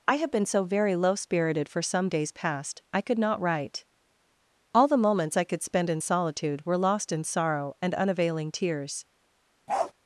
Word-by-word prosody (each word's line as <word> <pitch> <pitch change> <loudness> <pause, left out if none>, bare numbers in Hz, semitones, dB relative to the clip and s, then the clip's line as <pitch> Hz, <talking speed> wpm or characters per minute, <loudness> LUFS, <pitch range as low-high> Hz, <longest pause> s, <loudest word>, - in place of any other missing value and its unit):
I 255 - +6
have 315 +1 -2
been 220 -4 +2
so 200 0 +2
very 200 +1 +1
low 185 +2 +3
spirited 160 -6 0
for 170 - -3
some 185 +2 0
days 155 -3 -1
past, 155 -4 -4
I 190 - +1
could 235 +3 -1
not 215 -1 +1
write. 165 -6 -2 0.9
All 240 +5 +8
the 290 -1 +4
moments 205 - +2
I 180 - +4
could 175 -1 -5
spend 175 0 0
in 160 -1 -1
solitude 155 -3 -1
were 180 +1 +1
lost 195 +3 +1
in 160 -1 -2
sorrow 155 -5 -1
and 180 -1 -1
unavailing 170 -5 0
tears. 155 -6 -3
175 Hz, 180 wpm, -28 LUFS, 160-195 Hz, 0.9 s, All